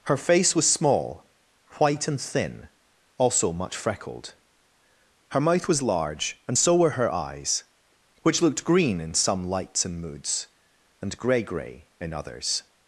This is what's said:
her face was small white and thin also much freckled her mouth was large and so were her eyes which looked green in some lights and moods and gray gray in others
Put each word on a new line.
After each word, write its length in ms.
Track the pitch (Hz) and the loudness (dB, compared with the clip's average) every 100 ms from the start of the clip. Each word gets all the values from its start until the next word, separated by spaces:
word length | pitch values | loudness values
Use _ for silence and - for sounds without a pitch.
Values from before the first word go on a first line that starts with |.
her 120 | - 139 | 2 0
face 380 | - 175 175 | 4 4 4
was 120 | 165 - | 2 2
small 600 | - 151 104 62 - _ _ _ _ _ - | 4 4 2 0 -10 _ _ _ _ _ 0
white 300 | 147 147 - | 0 2 -4
and 120 | 139 | -4
thin 500 | - 139 80 57 - _ _ _ _ - | -2 -2 -4 -8 -18 _ _ _ _ 0
also 340 | 127 - 98 | 2 4 0
much 240 | 85 92 - | -2 -6 -4
freckled 560 | 113 104 - 60 - _ _ _ _ _ _ _ _ _ _ | -4 -4 -10 -14 -16 _ _ _ _ _ _ _ _ _ _
her 100 | 139 | 0
mouth 280 | 156 175 - | 2 2 2
was 160 | 151 | 0
large 580 | 127 87 78 76 - - - | 0 0 -2 -4 -8 -8 -2
and 100 | |
so 220 | 127 175 175 | 0 4 6
were 140 | 165 | 4
her 200 | 131 117 | 2 0
eyes 540 | 85 71 69 71 - - _ _ _ _ _ | 0 -6 -8 -4 -6 -6 _ _ _ _ _
which 180 | 165 160 | 0 4
looked 220 | 165 - | 2 0
green 380 | - 180 151 90 | 2 2 2 0
in 120 | 80 | -2
some 360 | 85 - 95 90 | -2 0 -2 -2
lights 360 | 95 87 - | -4 -4 -4
and 160 | 92 85 | -4 -6
moods 460 | 82 71 - - - _ _ _ _ _ | -10 -10 -6 -6 -8 _ _ _ _ _
and 180 | 98 - | -10 -4
gray 240 | 120 127 | 0 0
gray 460 | 98 87 60 64 _ _ | 0 -8 -8 -14 _ _
in 140 | 85 | -8
others 500 | 78 69 60 - - _ _ | -8 -10 -10 -6 -6 _ _